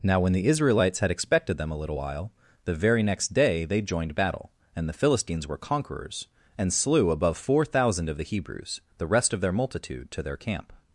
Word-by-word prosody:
Now 95 -2 +4
when 90 0 +3
the 95 +2 +1
Israelites 120 -12 +4
had 100 -3 +1
expected 165 - +1
them 75 0 -5
a 75 - -5
little 75 0 -6
while, 70 +9 -7 0.3
the 90 - -2
very 110 +7 +3
next 100 -2 0
day 80 0 +3
they 100 +6 0
joined 85 -6 -4
battle, - - -2 0.2
and 80 -1 -4
the - - -9
Philistines 100 - +1
were 75 - -6
conquerors, 145 -1 -5 0.3
and 90 -1 -1
slew 140 - +4
above 80 +1 +1
four 145 +4 +2
thousand 115 - +1
of 75 - -5
the - - -4
Hebrews, 100 -7 -7 0.2
the - - -4
rest - - +4
of - - -2
their - - 0
multitude 65 -2 -5
to - - -7
their 70 - -7
camp. - - -7
90 Hz, 210 wpm, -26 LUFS, 80-115 Hz, 0.3 s, Now